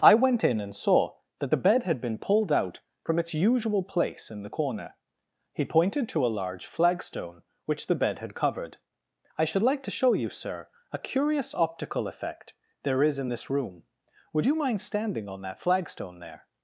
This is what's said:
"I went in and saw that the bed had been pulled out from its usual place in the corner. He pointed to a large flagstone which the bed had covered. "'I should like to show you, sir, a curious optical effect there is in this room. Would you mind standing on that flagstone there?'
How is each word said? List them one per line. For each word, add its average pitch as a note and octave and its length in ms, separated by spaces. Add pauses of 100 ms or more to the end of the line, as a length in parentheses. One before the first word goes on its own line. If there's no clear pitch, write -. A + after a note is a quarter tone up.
"I E3+ 120
went B3 280
in A#2+ 160
and G2+ 160
saw A2+ 420 (200)
that C3+ 140
the C#3+ 100
bed A3 240
had D3+ 160
been A2+ 180
pulled G3 360
out G2 260 (240)
from E3 160
its E3 140
usual G#3 500
place B2 460
in G#2 140
the G#2 120
corner. A2 380 (580)
He D3 140
pointed G3+ 420
to C#3 180
a A2+ 100
large F#2 300
flagstone A#2+ 760 (240)
which - 220
the E3+ 80
bed G#2+ 240
had G#2 140
covered. G2+ 440 (600)
"'I D#3+ 60
should F#3 180
like C#4 220
to - 80
show B3+ 220
you, A#2 160
sir, F2 400 (220)
a - 120
curious G3 500
optical C3+ 540
effect - 460 (300)
there C3 200
is C#3 160
in B2+ 120
this A#2+ 200
room. G#2+ 360 (480)
Would D#3 120
you C#4 120
mind C4 260
standing F3+ 480
on F#2+ 140
that F#2+ 180
flagstone A#2+ 580
there?' E2 260 (180)